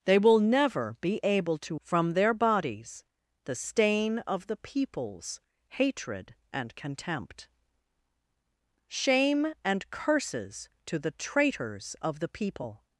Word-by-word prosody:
They 190 +1 +8
will 225 +2 +8
never 215 - +3
be 190 +5 -1
able 190 -5 +2
to 160 - -7
from 170 0 +1
their 205 +6 +4
bodies 200 - 0 0.4
the - - -5
stain 220 +1 +2
of 190 -4 -5
the 220 - -3
people's 270 +5 -6 0.3
hatred 120 - -3 0.2
and 125 -5 -6
contempt. 140 -2 -8 1.4
Shame 285 +3 +3
and 195 0 -1
curses 185 - -2 0.2
to 165 - -3
the 160 +1 -3
traitors 140 - -1
of 155 0 -3
the 170 - -3
People! 125 - -7
195 Hz, 120 wpm, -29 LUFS, 145-230 Hz, 1.4 s, They